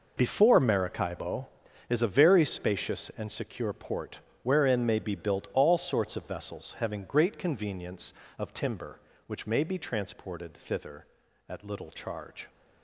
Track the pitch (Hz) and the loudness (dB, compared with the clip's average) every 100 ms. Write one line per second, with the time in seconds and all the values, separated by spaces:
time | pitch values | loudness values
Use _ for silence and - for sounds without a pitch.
0 | _ - 123 - 220 208 127 98 92 - | _ 0 0 6 6 8 6 2 0 -2
1 | 87 87 87 110 135 _ _ - - 117 | -4 -2 -4 -4 -8 _ _ -20 -4 0
2 | 113 98 160 190 151 - 113 101 - 98 | 2 6 8 8 4 0 0 0 -2 -6
3 | - - 107 - 113 - 110 - - 95 | -6 -10 -10 -8 -10 -6 -6 -6 -6 -6
4 | 78 - _ _ 123 147 139 123 120 110 | -6 -14 _ _ 0 4 4 4 2 0
5 | 104 95 104 98 - - 147 175 - 123 | 0 -2 0 -2 0 2 4 2 2 -2
6 | 107 - - 87 - 80 - - 110 104 | 0 -6 -6 -8 -8 -12 -12 -4 -4 -4
7 | 92 143 180 - 175 120 104 95 90 92 | -2 0 0 -2 -6 -4 -4 -4 -8 -8
8 | - - - - 107 - 135 101 78 - | -12 -12 -20 -8 -8 -4 -4 -4 -10 -14
9 | _ _ - 107 - 117 156 185 - 110 | _ _ -10 -10 -2 -2 -2 -6 -4 -4
10 | 98 - 98 85 82 - - 98 78 73 | -4 -10 -10 -10 -10 -14 -6 -6 -6 -16
11 | - _ _ _ _ 90 101 101 82 - | -20 _ _ _ _ -12 -8 -10 -10 -10
12 | - 82 - - - _ _ _ | -10 -10 -12 -16 -18 _ _ _